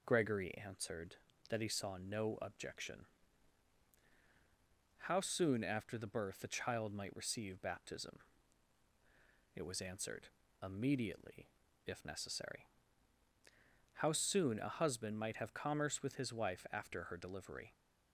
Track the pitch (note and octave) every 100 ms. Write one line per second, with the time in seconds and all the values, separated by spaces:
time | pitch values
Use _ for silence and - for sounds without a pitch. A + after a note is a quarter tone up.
0 | - A#2+ G#2+ G#2 F2+ - G2+ G2 - E2+
1 | E2+ - - _ - A2 A2 - G2+ F#2
2 | F#2+ G#2+ A2 G#2+ G#2 - - - - G#1+
3 | - _ _ _ - _ _ _ _ -
4 | - - - - _ _ _ _ _ -
5 | - F3+ - - E3+ B2 F2+ G#2+ - A#2
6 | A2 A#2 G2 - - - - A#2 A2 G2+
7 | G2 - - - G2+ F#2+ F#2+ F2 - -
8 | - - - - _ _ _ _ _ _
9 | - - - - _ - E2+ F#2 F#2 F#2
10 | - G#1+ - _ _ _ F#2+ F#2+ B2+ C#3
11 | G#2+ - - - - _ _ _ - -
12 | - - - - - - - - _ _
13 | _ _ _ _ - - - - - -
14 | D3+ D#3 - G3+ D3+ G#2+ G#2 - E3 A#2
15 | G#2+ G#2+ A2 - A#2 - D3 D3 D3 -
16 | C#3 - B2 A2+ G#2 F2+ - G#2 - F#2
17 | E2+ F2 F2+ F#2+ - C2+ - - _ _
18 | _